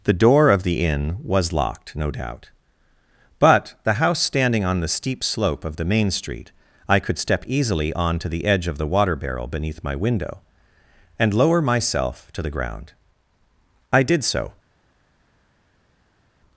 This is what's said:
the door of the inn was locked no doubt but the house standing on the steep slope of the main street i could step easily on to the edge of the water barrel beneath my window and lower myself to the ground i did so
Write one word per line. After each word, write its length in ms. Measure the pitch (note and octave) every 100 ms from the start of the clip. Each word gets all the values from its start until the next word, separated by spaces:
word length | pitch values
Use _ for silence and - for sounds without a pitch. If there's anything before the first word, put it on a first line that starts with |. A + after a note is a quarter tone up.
the 100 | -
door 360 | F2+ A2+ C#3+ D3+
of 140 | G2
the 220 | F#2 E2+
inn 320 | E2 C#2+ D2 F#2
was 300 | D3+ F#2+ E2
locked 420 | E2 A#1+ A1 -
no 140 | D2 D2+
doubt 400 | A#2+ A#1+ A#1+ - _ _ _ _ _ _ _ _ _
but 360 | D#3 A2+ - -
the 100 | -
house 260 | G#2+ E3 E3
standing 460 | - C#3 B2+ A2+
on 140 | F#2 F#2
the 80 | E2
steep 360 | - C3 C3
slope 400 | - - G2 C#2+
of 120 | E2
the 100 | D2+
main 240 | E2+ A2 G#2
street 400 | - - A#1 - _ _ _ -
i 100 | G2
could 200 | - F2
step 240 | - F#2+ -
easily 460 | C3+ A#2+ E2+ D#2
on 260 | D#2+ E2+ E2
to 100 | E2
the 160 | E2
edge 220 | - G2 E2+
of 100 | D2
the 100 | D2+
water 280 | F#2+ G2
barrel 320 | D2 C2+ B1+ A#1+
beneath 360 | D2 D#2 -
my 120 | D2
window 440 | C#2 G#2+ A2+ - - _ _ _ _ _ _ _ -
and 140 | A2+
lower 280 | G2+ D#3 E3+
myself 720 | C#3 A#2+ - C#2+ B1+ - -
to 80 | -
the 80 | D#2
ground 440 | C#2+ B1 A1 - _ _ _ _ _ _ _ _ _ _
i 80 | C3+
did 200 | C3 E3+
so 300 | B2 - G#1 - _ _ _ _ _ _ _ _ _ _ _ _ _ _ _ _ _ _ _